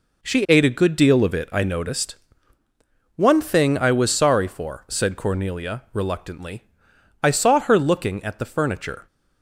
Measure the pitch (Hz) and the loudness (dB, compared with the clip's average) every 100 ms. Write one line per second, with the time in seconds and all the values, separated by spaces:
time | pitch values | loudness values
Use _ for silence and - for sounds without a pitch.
0 | _ _ - 262 202 156 143 123 175 156 | _ _ -4 -2 4 4 4 2 0 4
1 | 143 131 98 82 78 101 95 85 85 82 | 4 6 2 -2 -4 -2 -2 -2 -4 -6
2 | - - _ _ _ _ _ _ _ _ | -8 -12 _ _ _ _ _ _ _ _
3 | _ - 214 311 302 170 143 139 127 123 | _ 0 4 4 2 2 2 2 2 2
4 | 120 - 151 120 92 - 80 65 _ - | 0 2 2 2 -2 -8 -12 -12 _ -4
5 | 101 92 104 95 98 87 85 117 _ 107 | -4 -2 -4 -2 -4 -6 -8 -10 _ -6
6 | 95 87 - 82 87 104 _ _ _ _ | -6 -6 -10 -14 -14 -14 _ _ _ _
7 | _ _ 151 - 226 285 285 214 143 175 | _ _ -2 0 2 2 2 2 2 -2
8 | 101 98 107 - 120 - 147 92 - - | -2 -6 -10 -10 -8 -4 -4 -4 -10 -14
9 | _ _ _ _ | _ _ _ _